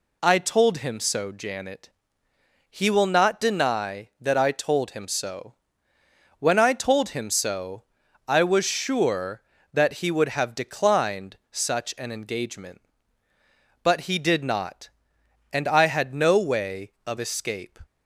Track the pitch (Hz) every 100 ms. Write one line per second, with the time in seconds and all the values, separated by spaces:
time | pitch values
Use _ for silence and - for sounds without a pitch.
0 | _ _ 170 185 185 226 233 160 135 110
1 | - 110 101 98 107 95 95 98 - _
2 | _ _ _ _ _ _ _ - 208 202
3 | 196 180 202 214 226 196 135 113 101 98
4 | 110 _ 127 135 135 139 - 147 123 110
5 | 98 - 98 92 113 _ _ _ _ _
6 | _ _ _ _ 147 196 233 254 - 277
7 | 226 139 110 - 110 98 92 101 _ _
8 | _ _ - 147 175 196 190 - - 262
9 | 147 95 92 107 _ _ _ 143 147 147
10 | 175 160 147 143 123 117 123 - 208 202
11 | 110 98 95 - _ - - 120 - -
12 | 123 113 107 117 120 - 92 - _ _
13 | _ _ _ _ _ _ _ _ 170 165
14 | 170 185 151 165 135 107 90 - - _
15 | _ _ _ _ _ 139 143 151 160 147
16 | 131 139 156 202 170 117 98 95 101 _
17 | - 117 120 - - 101 - _ - _